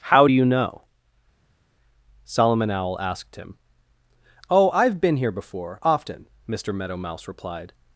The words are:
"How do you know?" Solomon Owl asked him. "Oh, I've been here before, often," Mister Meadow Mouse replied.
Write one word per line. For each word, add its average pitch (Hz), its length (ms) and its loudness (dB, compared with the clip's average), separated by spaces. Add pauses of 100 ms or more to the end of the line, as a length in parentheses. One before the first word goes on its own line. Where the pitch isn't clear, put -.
"How 143 220 6
do 143 60 6
you 127 140 4
know?" 127 400 0 (1400)
Solomon 113 460 2
Owl 92 300 -4
asked 92 340 -8
him. - 220 -18 (920)
"Oh, 190 260 4
I've 208 260 2
been 165 160 2
here 123 160 -2
before, 90 480 -12
often," - 480 -2 (200)
Mister 107 260 -6
Meadow 92 240 -8
Mouse 85 300 -10
replied. 87 460 -12 (220)